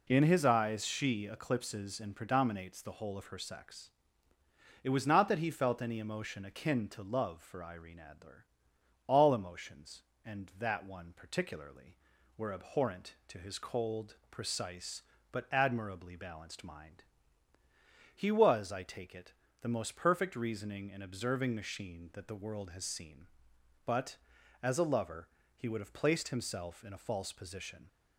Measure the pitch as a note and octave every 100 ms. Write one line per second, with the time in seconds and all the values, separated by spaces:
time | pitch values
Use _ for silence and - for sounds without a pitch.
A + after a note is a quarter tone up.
0 | - C3 D3+ F3+ C#3 A#2 G#2+ G#2+ - -
1 | C#3 A2 G2+ G#2+ - B2 - G#2+ G2+ -
2 | G#2+ G2 G#2+ C3 B2+ G2+ F#2 - - -
3 | G#2+ G2 - F#2+ - - - - - _
4 | _ _ _ _ _ _ - - C3 C3+
5 | C3 E3 G#3 F#3 E3 - B2+ A#2+ A#2 A2+
6 | G#2+ G#2+ G#2+ G#2 G2 - D#3+ C3 G2+ -
7 | F#2+ B2 G#2+ E2 - F#2 E2+ E2+ E2 E2
8 | D#2 D#2 D2 - _ _ _ _ _ _
9 | - C3+ D3+ A#2+ F#2 E2+ - C#2+ - -
10 | _ _ A#2 G2+ F#2 F#2 A2+ G#2 G2 F#2
11 | E2+ - - - F3+ D#2+ C#2+ B1+ B1+ -
12 | _ _ _ - G#2+ F#2 - - B2 F2+
13 | - - - F#2+ F#2+ - - B2 A2+ A2
14 | G#2 - _ - G#2+ - F#2+ F2+ - -
15 | _ _ _ B2+ - C3+ C3+ A#2+ G#2+ F#2
16 | F2+ F2 F2+ D#2+ D#2+ - F#2 D2+ D#2 F#2
17 | _ _ _ _ _ _ _ _ _ -
18 | - - G3+ G#3+ G#3 A#2 F#2+ F#2+ F#2 -
19 | F2+ F2+ - _ _ _ A#2 A#2 G#2+ -
20 | F3 F3+ F#3 B2 A#2 G#2+ G#2 G2+ G2+ G2
21 | F#2+ F#2+ A#2+ B2+ B2+ A2 G2 - F#2+ E2+
22 | E2+ - - G#2 G#2+ G#2 F#2+ F2+ - -
23 | D#2+ C#2+ F2+ - - _ _ _ - A#2+
24 | C3+ - _ - - _ B2 C3 E3 B2+
25 | F#2 E2 - _ _ _ A#2+ A2 G2+ -
26 | D3 D#3+ - B2 - G2 F2 - G2+ G2
27 | - G#2 F#2+ - F2+ F#2 - F2 D#2+ _
28 | _